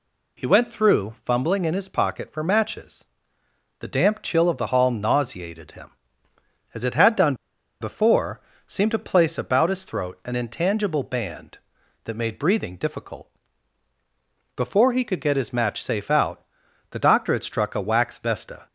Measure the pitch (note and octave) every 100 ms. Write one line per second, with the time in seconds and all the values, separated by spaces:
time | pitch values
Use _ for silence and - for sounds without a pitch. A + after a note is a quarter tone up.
0 | _ _ _ _ B2+ G3+ A#3+ - G#3+ C3+
1 | G2+ - - B2 C#3 G3 E3+ F3+ F#3+ -
2 | G2 - G#2+ - D#3+ G#3+ G#3+ - - -
3 | - _ _ _ _ _ _ _ A2 B2+
4 | F3+ G#3+ - E3 F3 C3 A2 B2+ B2+ A#2
5 | G#2+ C#3 C#3 F2+ E2+ E2 D2+ - C#2+ _
6 | _ _ _ _ _ _ _ A#2 B2 A#2
7 | G3+ G#3 D#3 C3+ _ _ _ _ A2 -
8 | A3 E3 E2+ G#2+ _ _ _ - G#3 G#3+
9 | - F3+ E3 - G#2 C3 E3 F#3 - G#2+
10 | F2+ - - B2 A#2+ - F3+ G#3 G3+ D#3
11 | B2 B2+ F#2+ D2+ D#2 - _ _ _ _
12 | - A2 A2+ G2+ D#3 G#3+ F#2 F2+ D3+ -
13 | - D2 - _ _ _ _ _ _ _
14 | _ _ _ _ _ - B2 G3 B3+ B3
15 | B3 E3 D3 C#3 A#2+ A#2+ A2+ - - A2
16 | - D3 E2+ - _ _ _ _ _ A#2
17 | C#3+ A3+ A#3 B2 - - G#2 A2 G2 A2+
18 | A#2+ - A#2 A2 - - -